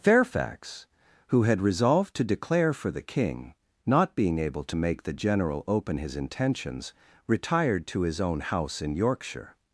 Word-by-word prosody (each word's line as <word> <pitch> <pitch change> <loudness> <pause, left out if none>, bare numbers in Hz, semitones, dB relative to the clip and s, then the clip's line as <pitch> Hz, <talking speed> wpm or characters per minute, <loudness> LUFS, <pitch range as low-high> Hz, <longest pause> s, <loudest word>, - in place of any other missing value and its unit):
Fairfax, 240 +4 +3 0.4
who 125 -3 +5
had 110 -3 +3
resolved 120 - +3
to 135 - +1
declare 160 - +2
for - - -5
the - - -7
king, 60 0 -3 0.3
not - - +4
being 80 -2 +1
able 75 -2 -3
to 75 - -7
make 85 0 -1
the - - -5
general 95 -9 -1
open 105 -7 0
his 75 -2 -7
intentions, 70 - -4 0.3
retired 115 - +1
to 95 -3 -2
his 85 +2 -2
own 85 -5 -1
house 65 - -3
in 75 0 -3
Yorkshire. 120 +8 -3
100 Hz, 160 wpm, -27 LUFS, 75-130 Hz, 0.4 s, who